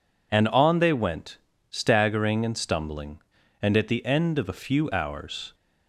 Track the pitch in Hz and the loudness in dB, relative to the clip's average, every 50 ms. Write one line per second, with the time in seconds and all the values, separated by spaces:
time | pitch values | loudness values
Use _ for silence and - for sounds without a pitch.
0 | _ _ _ _ _ _ 107 107 107 104 - 127 143 160 170 170 170 170 156 123 | _ _ _ _ _ _ 2 2 2 4 4 4 4 4 4 4 2 2 2 2
1 | 107 90 80 - - - - _ _ _ _ _ _ _ - - - - 117 107 | 0 -2 -2 -4 -8 -14 -20 _ _ _ _ _ _ _ -12 -4 2 2 4 4
2 | 107 107 104 107 107 107 107 110 113 113 113 - - - 90 82 78 78 76 76 | 4 2 2 0 0 0 0 0 -2 -2 -4 -6 -4 -4 -4 -4 -2 -6 -8 -8
3 | 73 73 76 80 _ _ _ _ _ _ _ _ - 104 104 110 107 - 120 117 | -10 -12 -14 -16 _ _ _ _ _ _ _ _ 0 2 2 2 2 0 -4 -4
4 | - 123 135 156 170 170 160 147 101 92 92 - - - 131 147 156 - - 90 | 0 0 0 0 0 0 -2 -2 -4 -4 -8 -10 -6 -2 -2 -2 0 -2 -2 -4
5 | 78 73 73 71 80 80 - - - - _ _ _ _ _ _ _ | -4 -4 -6 -10 -12 -12 -12 -12 -14 -16 _ _ _ _ _ _ _